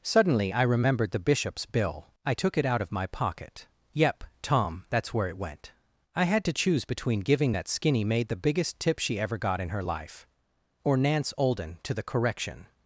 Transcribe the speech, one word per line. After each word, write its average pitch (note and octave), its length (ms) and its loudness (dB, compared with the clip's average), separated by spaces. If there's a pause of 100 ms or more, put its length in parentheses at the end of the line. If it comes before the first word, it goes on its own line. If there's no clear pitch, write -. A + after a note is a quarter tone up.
Suddenly C3+ 480 4
I A2+ 120 0
remembered A#2+ 500 4
the G#2 80 -2
Bishop's - 460 -2
bill. D#2+ 400 -2 (180)
I C3 100 -2
took F#3 240 0
it C#3 100 2
out A#2+ 160 0
of F#2+ 100 -6
my F#2+ 160 -2
pocket. - 580 -6 (260)
Yep, D3+ 320 0 (180)
Tom, F#2 480 0
that's - 220 -2
where G#2 160 0
it F2+ 100 -8
went. D#2+ 340 -10 (420)
I F3 100 2
had G3 200 2
to E3+ 80 0
choose D#3 320 2
between A#2 360 -2
giving C3+ 320 2
that F2+ 160 -2
skinny B2+ 360 0
maid A2+ 240 0
the - 80 -4
biggest D3+ 420 -2
tip D#3+ 200 0
she G#2+ 200 -2
ever G#2+ 200 -2
got F#2+ 220 0
in F2 100 -4
her G2+ 120 -2
life D#2+ 440 -6 (580)
or C#3+ 120 4
Nance C#3+ 400 0
Olden G2 460 -2
to - 100 -6
the G#2+ 100 -4
Correction. A#2 640 -2 (180)